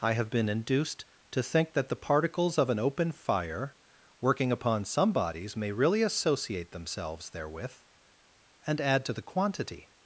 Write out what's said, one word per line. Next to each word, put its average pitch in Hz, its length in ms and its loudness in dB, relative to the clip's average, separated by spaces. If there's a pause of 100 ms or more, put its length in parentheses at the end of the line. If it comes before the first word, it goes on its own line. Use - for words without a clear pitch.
I 113 120 2
have 113 180 0
been 113 180 2
induced 131 560 -2 (240)
to 127 140 0
think 160 300 0
that 135 160 0
the - 60 0
particles 165 600 2
of 131 120 4
an 110 100 0
open 143 320 0
fire 95 640 -4 (440)
working 131 320 2
upon 113 340 2
some 196 280 2
bodies 90 420 -2
may 104 160 -2
really 151 300 2
associate 135 720 0
themselves 85 580 -8
therewith; 80 460 -8 (920)
and 151 160 -2
add 135 240 2
to - 80 -2
the 110 80 -4
quantity." - 680 -4 (140)